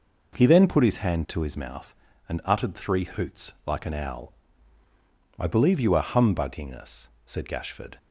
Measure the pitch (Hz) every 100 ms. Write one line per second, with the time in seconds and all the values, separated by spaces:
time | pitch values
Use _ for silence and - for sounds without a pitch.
0 | _ _ _ - 123 170 190 151 120 -
1 | 95 85 78 85 78 76 64 67 - _
2 | _ _ - 85 - 104 110 87 - 95
3 | 92 - 90 - - - - 73 - 76
4 | 71 62 60 _ _ _ _ _ _ _
5 | _ _ _ - 85 107 151 175 117 82
6 | - 123 117 80 69 - 69 62 - -
7 | - _ - 92 76 67 - - 55 -
8 | _